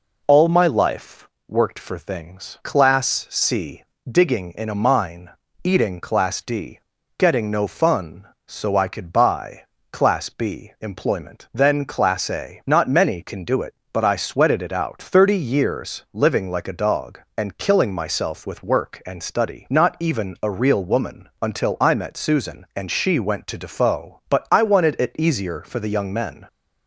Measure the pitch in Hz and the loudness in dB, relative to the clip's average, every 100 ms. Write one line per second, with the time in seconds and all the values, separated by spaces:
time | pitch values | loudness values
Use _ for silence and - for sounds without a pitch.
0 | _ _ - 143 165 170 175 107 85 - | _ _ 4 6 8 6 4 4 2 0
1 | - - - _ _ 110 107 - - 85 | -12 -20 -20 _ _ 0 0 -2 -10 -10
2 | - 92 82 92 - - - 143 135 135 | -6 -8 -10 -16 -18 -14 -2 4 4 4
3 | - - - - - 117 78 - _ _ | 0 -6 -6 -4 -2 -2 -4 -12 _ _
4 | - 143 170 113 90 85 110 104 120 131 | 0 2 2 0 -4 -8 -6 0 2 2
5 | 90 87 90 _ _ _ 180 185 107 87 | 0 -10 -20 _ _ _ 0 2 0 -4
6 | - 107 92 - - 117 67 - _ _ | -2 0 0 -4 -6 -6 -6 -16 _ _
7 | _ - 180 131 107 104 101 - 165 123 | _ 0 2 2 -2 -2 -2 0 2 2
8 | 82 78 101 _ _ - 104 98 95 - | -4 -16 -20 _ _ -6 0 0 0 -6
9 | 85 113 120 78 50 - _ _ _ - | -2 4 4 2 -8 -16 _ _ _ 2
10 | 131 85 - - 110 71 98 _ 107 87 | 2 2 -6 -6 -6 -6 -14 _ -10 -4
11 | 127 95 76 - - 113 143 143 139 - | -2 -2 -6 -18 -14 2 2 2 -4 0
12 | 98 92 - 85 65 90 - 156 131 151 | 0 0 -4 -6 -8 -10 0 2 4 2
13 | 180 90 - 101 87 123 78 _ _ 113 | 2 -2 -8 -10 -2 -2 -2 _ _ 0
14 | 104 101 - 131 156 110 87 92 64 - | 0 0 -4 2 2 2 -2 -4 -4 -8
15 | - 185 190 202 123 139 113 69 - - | 2 4 4 2 0 0 0 -2 -8 -14
16 | _ 104 151 123 95 90 95 90 104 82 | _ 0 2 2 -2 -6 -6 -2 0 0
17 | 64 - _ - 101 - - 202 117 90 | -4 -18 _ -6 -6 -4 2 2 2 -2
18 | 80 - 85 78 - 90 92 123 - - | -6 -4 -4 -6 -10 -10 0 0 0 -14
19 | - 92 - - 113 62 - 143 170 - | -14 -12 -6 -4 -4 -6 0 2 2 0
20 | 170 120 98 90 107 95 131 110 90 123 | -4 -2 -4 -4 -4 0 2 0 2 0
21 | 95 - - _ 110 - 113 - 143 131 | 0 -10 -20 _ -6 -2 -2 2 2 2
22 | 90 - - 151 92 - - - 95 - | -4 -6 0 0 -2 -14 -10 -8 -6 -2
23 | 190 160 98 101 - 85 85 - 120 82 | 0 0 0 -4 -6 -10 -12 0 2 2
24 | 85 - _ 139 - 190 220 196 160 - | -6 -20 _ -2 2 2 4 4 2 0
25 | 123 - 160 117 92 80 - 123 104 104 | -4 0 0 0 -4 -6 -8 -6 -2 -4
26 | 98 104 98 65 - _ _ _ | -2 -4 -6 -10 -20 _ _ _